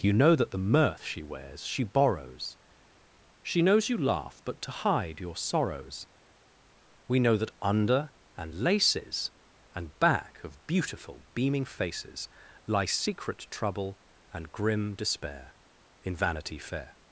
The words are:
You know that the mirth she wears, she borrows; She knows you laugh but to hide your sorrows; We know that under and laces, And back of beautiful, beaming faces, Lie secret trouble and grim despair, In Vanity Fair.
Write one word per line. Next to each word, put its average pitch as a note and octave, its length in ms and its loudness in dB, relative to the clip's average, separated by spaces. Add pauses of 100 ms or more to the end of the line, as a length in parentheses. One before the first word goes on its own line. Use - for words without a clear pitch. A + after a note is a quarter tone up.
You G2+ 100 6
know C#3+ 220 8
that C3 140 0
the F#2+ 180 -2
mirth A#2+ 380 4
she - 160 -8
wears, C#2 420 -10
she - 200 -4
borrows; G2+ 720 0 (840)
She - 200 0
knows G3+ 280 4
you A#3+ 80 0
laugh A2+ 480 0
but - 160 -6
to - 100 -10
hide F#2+ 480 0
your F2 160 -6
sorrows; D#2+ 720 -2 (1000)
We B2+ 140 2
know A#2 160 6
that G#2+ 160 -2 (100)
under G#2+ 500 2 (260)
and E2 160 -8
laces, - 800 -2 (420)
And E2+ 240 -10
back D3+ 460 2
of D2 240 -16
beautiful, C#3+ 560 -4 (100)
beaming C3+ 320 0
faces, - 600 -6 (400)
Lie G2+ 180 2
secret - 640 -4
trouble G2 480 -4 (340)
and E2 200 -10
grim G#2 420 0
despair, C#2+ 640 -6 (480)
In F#2 120 -4
Vanity D#2 440 -2
Fair. - 380 -10 (140)